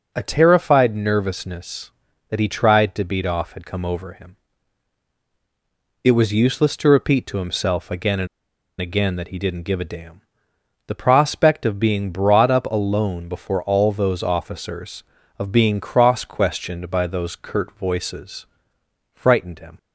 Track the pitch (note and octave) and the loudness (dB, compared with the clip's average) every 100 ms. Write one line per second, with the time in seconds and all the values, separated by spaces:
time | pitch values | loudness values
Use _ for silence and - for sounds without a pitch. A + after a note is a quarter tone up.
0 | _ - - - E3 F3 - C#3 B2 G#2+ | _ -10 -6 4 6 4 4 4 4 0
1 | G#2 G#2 F#2+ F2+ F#2+ F2 - - - _ | 0 0 0 -6 -10 -12 -12 -16 -18 _
2 | _ _ _ A2 G#2+ - A2+ G#2+ G#2+ - | _ _ _ -4 -2 2 4 6 4 -2
3 | F2+ F#2+ F2+ E2+ E2+ - - F#2 F2 F2 | -4 -2 -2 -4 -6 -12 -10 -6 -4 -6
4 | F#2 - F2+ _ _ _ _ _ _ _ | -8 -16 -20 _ _ _ _ _ _ _
5 | _ _ _ _ _ _ _ _ _ _ | _ _ _ _ _ _ _ _ _ _
6 | B2 A#2 A2 G#2 B2 - D3+ - D3+ C#3 | 2 2 2 2 0 2 -2 2 2 4
7 | - C3+ - G2+ F2+ - G2 F2 - F#2+ | 2 -2 -2 -6 -6 -4 -2 -2 -4 -6
8 | G#2 G2 F#2 _ _ _ _ - F2 G2 | -4 -2 -6 _ _ _ _ -12 -4 -2
9 | G2+ F2+ F2 F#2 F#2+ F2 E2+ F#2 E2 E2 | -2 -4 -8 -4 -4 -4 -6 -4 -6 -10
10 | E2 E2 _ _ _ _ _ _ _ - | -14 -20 _ _ _ _ _ _ _ -4
11 | - C3 D3 - D#3 D#3 A2+ G2+ A2 G2+ | 4 4 2 2 2 2 -4 0 0 0
12 | G2 F#2 G2 G#2 B2+ B2+ - A2 G2+ G2+ | -4 0 4 4 4 2 0 -2 0 0
13 | G#2 F2+ F2 F2 - F#2+ G2 G2+ G#2+ G2+ | -2 -4 -8 -10 -4 -4 0 2 2 2
14 | G2 F2+ F#2 F2 - F#2+ - F2 - - | -2 -2 -2 -2 -4 -12 -10 -12 -12 -18
15 | _ _ _ _ G2+ A#2 A2 G#2 - B2+ | _ _ _ _ 0 2 2 0 0 4
16 | A#2+ B2 - - F#2 - - F2 F2 F#2 | 4 2 -8 -2 -2 -2 -10 -10 -4 -2
17 | F2+ F2+ F2 - - G#2+ F#2 _ F#2+ F2+ | -2 -4 -6 -10 -6 -4 -4 _ -4 -4
18 | - C#2+ - - - _ _ _ _ _ | -6 -12 -14 -18 -20 _ _ _ _ _
19 | _ _ B2+ A#2+ F2+ E2 D#2+ E2 _ | _ _ 2 2 0 -14 -16 -20 _